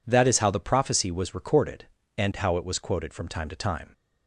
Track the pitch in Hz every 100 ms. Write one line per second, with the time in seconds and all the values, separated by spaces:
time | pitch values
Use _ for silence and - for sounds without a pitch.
0 | - 123 127 - 107 98 - 127 139 131
1 | 95 85 90 - - 151 110 - - _
2 | _ - 101 - 101 87 90 90 - 87
3 | 76 - 85 - 78 82 107 78 - _
4 | _ _